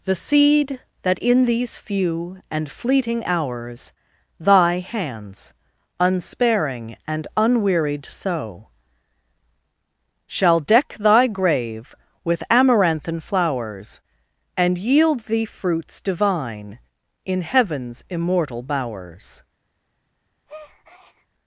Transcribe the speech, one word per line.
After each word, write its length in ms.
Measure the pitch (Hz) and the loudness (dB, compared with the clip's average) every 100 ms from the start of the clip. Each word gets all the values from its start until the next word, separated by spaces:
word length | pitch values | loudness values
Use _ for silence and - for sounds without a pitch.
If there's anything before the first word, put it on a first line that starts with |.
The 100 | - | -2
seed 640 | 190 - 294 285 294 285 262 _ _ | -2 2 4 6 4 0 -6 _ _
that 180 | 185 190 | -2 0
in 260 | 247 247 240 | 2 4 4
these 300 | 233 247 - | 0 -2 -8
few 640 | - 196 180 165 175 185 _ | -4 -2 0 -2 -6 -12 _
and 200 | 156 151 | -6 -6
fleeting 520 | - 233 277 233 233 - | -4 0 0 0 -4 -2
hours 680 | 175 139 120 120 120 - _ _ _ _ _ | -2 -2 -4 -8 -10 -14 _ _ _ _ _
Thy 400 | 160 196 170 180 | 6 6 6 0
hands, 760 | 175 233 156 113 104 92 - _ _ _ _ _ | -4 -6 -4 -6 -10 -14 -18 _ _ _ _ _
unsparing 960 | 180 185 - - 240 220 147 123 113 - - | 2 2 -4 -2 0 2 -2 -4 -10 -10 -6
and 220 | 156 151 - | -4 -2 0
unwearied 680 | 226 247 202 175 147 147 139 | 2 4 2 2 0 -4 -8
sow, 640 | - 190 170 110 90 113 _ _ _ _ _ _ _ _ _ _ _ _ _ _ _ _ | -6 -4 -4 -6 -10 -18 _ _ _ _ _ _ _ _ _ _ _ _ _ _ _ _
Shall 340 | - 185 165 | 2 4 4
deck 360 | 147 226 - - | 4 2 2 0
thy 280 | 208 220 254 | 4 4 4
grave 680 | 196 185 143 117 110 120 - _ _ | 0 0 0 -2 -8 -12 -20 _ _
with 200 | 160 170 - | -2 -2 2
amaranthine 680 | 240 262 226 180 160 - 165 | 4 4 4 4 0 -4 -6
flowers, 800 | - 190 170 131 113 98 101 - _ _ _ _ _ - | -2 0 0 -2 -4 -8 -12 -18 _ _ _ _ _ -2
And 220 | 180 180 | 0 0
yield 440 | 214 277 320 269 | 2 4 4 0
thee 240 | - 220 220 | -2 -2 -2
fruits 540 | - 180 165 - - | -4 -2 -2 -4 -8
divine 800 | - 170 202 175 127 107 104 101 _ _ _ _ - | -6 0 0 0 -4 -8 -10 -16 _ _ _ _ -4
in 160 | 185 | -4
heaven's 640 | 165 262 202 147 123 117 - | 0 0 2 -4 -6 -10 -8
immortal 520 | 170 170 185 151 120 | -4 0 0 -2 -6
bowers." 840 | 131 143 120 101 90 90 - - _ _ _ _ _ _ _ _ _ _ _ 622 605 _ - - - _ _ _ | -4 -4 -4 -8 -12 -14 -16 -18 _ _ _ _ _ _ _ _ _ _ _ -20 -20 _ -20 -20 -20 _ _ _